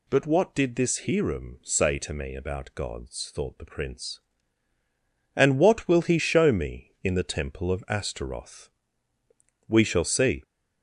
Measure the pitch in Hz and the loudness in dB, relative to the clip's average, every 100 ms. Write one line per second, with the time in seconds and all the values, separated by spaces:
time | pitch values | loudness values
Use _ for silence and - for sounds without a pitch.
0 | _ 135 151 165 185 - 135 120 123 - | _ -2 2 0 0 -2 -2 0 -2 -2
1 | - 202 127 67 64 60 - - 78 71 | -2 -2 -2 -4 -8 -16 -6 0 2 0
2 | - 76 67 65 73 71 65 - 64 58 | -6 -8 -8 -8 -8 -8 -10 -10 -8 -8
3 | 58 - - - 67 - 76 - 69 64 | -12 -12 -10 -6 -8 -10 -14 -8 -8 -8
4 | - - _ _ _ _ _ _ _ _ | -14 -14 _ _ _ _ _ _ _ _
5 | _ _ _ - 139 135 190 226 - 170 | _ _ _ 2 4 6 4 4 2 2
6 | 165 165 - 165 160 101 71 62 _ _ | 4 0 4 4 4 2 -2 -8 _ _
7 | 95 92 - - 71 - 90 92 - 104 | -2 -2 -2 -6 -6 -6 -4 -4 -4 -6
8 | - - 65 62 - - - _ _ _ | -6 -8 -8 -8 -12 -20 -20 _ _ _
9 | _ _ _ _ _ _ - 110 110 90 | _ _ _ _ _ _ 2 4 4 2
10 | 78 - 131 71 _ _ _ _ | 0 0 0 -2 _ _ _ _